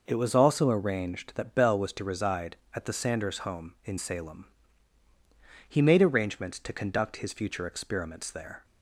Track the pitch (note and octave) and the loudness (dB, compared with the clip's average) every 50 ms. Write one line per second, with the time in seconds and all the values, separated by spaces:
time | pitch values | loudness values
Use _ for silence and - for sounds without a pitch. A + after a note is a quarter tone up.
0 | _ - C3+ A2+ B2 A2+ - B2+ C3 D3+ - - D#3+ C3 A2+ G#2 F#2+ G#2 F#2+ F#2+ | _ -2 -2 0 0 4 6 8 8 8 6 4 2 2 2 2 0 -2 -2 -2
1 | F#2 F2 F2+ - - - - - A2 A2+ _ C3 B2 A#2 G#2 G2 G2 F#2 - - | -2 -4 -6 -8 -12 -10 -8 -8 -8 -2 _ 4 4 4 4 2 0 -4 -4 -6
2 | G2+ G2 F#2 F2+ G#2 G2 F#2+ F2 E2+ E2+ - _ _ _ - F#2 - - G#2 - | -6 -4 -4 -2 -2 -2 -2 -2 -6 -10 -12 _ _ _ -12 -8 -6 -6 -6 -2
3 | - B2 A#2 A2+ G#2+ G2 F#2 - - G2+ F#2 E2+ E2 E2+ - _ _ - G2 F#2 | -2 0 0 0 0 -2 -4 -6 -8 -8 -8 -8 -10 -14 -16 _ _ -8 -6 -6
4 | - - F#2+ F2 E2 D#2 D#2 - - - _ _ _ _ _ _ _ _ _ _ | -6 -6 -6 -6 -6 -10 -14 -18 -20 -20 _ _ _ _ _ _ _ _ _ _
5 | _ _ _ _ _ _ _ _ - - - - - _ - D3+ C#3+ D3+ E3 F3+ | _ _ _ _ _ _ _ _ -20 -20 -20 -20 -20 _ 2 4 6 8 8 8
6 | G3 E3+ C3 A2+ G#2+ G2+ - - G2 F#2 F2+ - _ - - - G#2 G2 F#2+ G2+ | 8 6 4 2 0 0 -4 -6 -8 -8 -8 -10 _ -10 -8 -6 -6 -2 -2 -2
7 | A2 - - - G2+ G2 - - G#2+ G2+ - - F2+ E2+ - - - _ G#2+ F#2+ | -2 -2 -6 -8 -8 -8 -6 -6 -6 -6 -4 -6 -8 -8 -8 -10 -8 _ -4 -4
8 | E2+ D#2+ D#2+ - - - - D#2+ D#2 - - - _ _ _ _ | -4 -6 -10 -12 -12 -10 -10 -12 -12 -12 -16 -18 _ _ _ _